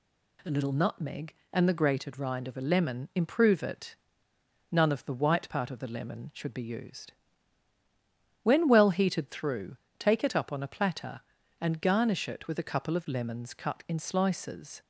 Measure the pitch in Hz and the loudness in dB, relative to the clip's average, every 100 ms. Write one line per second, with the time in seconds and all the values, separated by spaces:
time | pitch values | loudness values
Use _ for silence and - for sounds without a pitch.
0 | _ _ _ _ 175 143 139 139 190 - | _ _ _ _ -4 -2 0 0 0 0
1 | 143 - 156 _ _ 180 180 160 151 135 | -8 -6 -12 _ _ 2 2 4 2 2
2 | - 131 135 127 127 123 135 180 156 123 | -4 -6 -4 -4 -6 -6 0 2 2 -4
3 | 135 185 165 - 226 190 131 - - - | -4 -2 -2 4 4 4 0 -8 -14 -20
4 | _ _ _ _ _ _ _ 165 160 143 | _ _ _ _ _ _ _ 2 2 2
5 | - 123 147 170 - 143 123 120 123 117 | -4 0 2 2 0 -4 -4 -6 -6 -6
6 | 117 117 135 - 135 120 117 117 104 - | -8 -10 -10 -8 -8 -6 -6 -8 -10 -16
7 | - _ _ _ _ _ _ _ _ _ | -20 _ _ _ _ _ _ _ _ _
8 | _ _ _ _ 214 302 330 233 208 170 | _ _ _ _ 4 4 8 8 8 6
9 | 190 - 139 - 151 120 92 - _ _ | 2 0 -6 -6 -4 -4 -6 -14 _ _
10 | - 220 277 160 - 135 139 - 196 - | 2 2 2 -2 -2 -6 -8 -2 -2 -2
11 | 120 120 _ _ _ _ 170 156 185 202 | -10 -12 _ _ _ _ -2 0 2 2
12 | 233 190 - - - 151 - 139 - 170 | 2 0 -4 -8 -6 -6 -2 -4 -2 -4
13 | 165 127 117 117 120 - 151 - - 160 | -2 -4 -4 -6 -10 -6 -6 -6 -6 -6
14 | - 185 190 175 - 85 147 - | -2 0 0 0 -8 -12 -14 -18